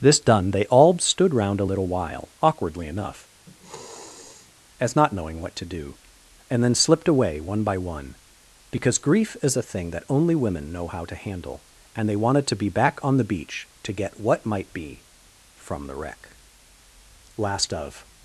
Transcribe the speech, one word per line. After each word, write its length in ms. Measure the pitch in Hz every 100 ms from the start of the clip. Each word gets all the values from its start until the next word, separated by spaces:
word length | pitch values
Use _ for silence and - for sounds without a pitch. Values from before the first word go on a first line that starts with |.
This 180 | 135 151
done 300 | - 110 92
they 160 | 95
all 320 | 101 127 160 175
stood 360 | - - 185
round 280 | 131 101 101
a 40 |
little 240 | 95 95 92
while, 460 | 90 80 - - -
awkwardly 460 | 156 - 85 82 80
enough, 400 | 90 73 - - - - - - 76 76 - - - - - - - - -
as 160 | 123 151
not 160 | 151
knowing 300 | 98 80 80
what 120 | 90 -
to 100 | 87
do; 320 | 90 71 - - - - - -
and 160 | 120
then 100 | 123
slipped 320 | 117 - 160 -
away 340 | 139 104 76
one 220 | 82 104
by 140 | 104 95
one, 400 | 90 78 67 71 - - - - -
because 260 | 135 131 -
grief 400 | 143 202 220 -
is 120 | 147
a 60 | 120
thing 300 | - 98 85
that 140 | 85 -
only 260 | 139 170
women 380 | 165 113 85 73
know 140 | 87 85
how 180 | 90
to 100 | 82
handle, 480 | 101 107 92 80 - - - -
and 140 | - 107
they 80 | 104
wanted 300 | 113 143 139
to 100 | 101
be 140 | 104
back 280 | 90 139 -
on 140 | 143 135
the 120 | 110
beach 380 | 92 - - - -
to 100 | -
get 260 | 95 98 -
what 280 | 104 160 110
might 260 | 101 -
be 320 | 92 78 - - - - - - -
from 320 | - 80 71
the 80 | 69
wreck. 400 | 73 - - - - - - - - - - - - -
Last 380 | 101 98 -
of 320 | 90 71 - - -